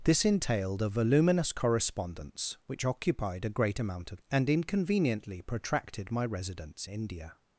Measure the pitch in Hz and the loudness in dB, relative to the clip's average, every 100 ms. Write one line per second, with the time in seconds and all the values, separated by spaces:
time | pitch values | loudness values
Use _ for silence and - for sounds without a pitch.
0 | - 160 214 208 - 110 95 98 107 107 | 4 4 4 2 2 0 0 0 0 2
1 | 113 143 170 180 156 - 120 113 - - | 6 6 6 4 0 0 2 2 0 -4
2 | 90 82 71 - - - - 135 131 - | -6 -8 -12 -8 -8 -10 -12 -4 -4 0
3 | - - 101 92 107 107 110 101 110 90 | -2 0 -4 -4 -4 0 0 0 -4 -6
4 | 87 - _ 139 131 156 165 202 175 202 | -10 -14 _ 2 4 2 2 0 2 2
5 | 147 107 - 92 - 117 - 151 - - | 2 0 -4 -10 -4 -6 -2 -4 -4 -10
6 | 95 117 120 95 92 87 76 - - 104 | -4 -2 -2 -4 -6 -8 -12 -12 -10 -6
7 | 110 87 78 - _ | -6 -8 -12 -16 _